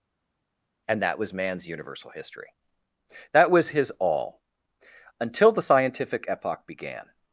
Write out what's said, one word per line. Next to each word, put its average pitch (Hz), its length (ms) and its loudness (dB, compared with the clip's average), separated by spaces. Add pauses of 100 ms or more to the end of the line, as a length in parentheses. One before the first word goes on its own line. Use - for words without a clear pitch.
(880)
And 110 160 0
that 85 160 -2
was 95 140 -6
man's 92 340 -6
universal 73 440 -14
history - 380 -16 (840)
that 165 200 6
was 175 180 4
his 143 300 0
all 76 420 -2 (800)
until 120 320 4
the 208 100 -2
scientific 131 680 0
epoch - 400 -6
began. 69 440 -14 (220)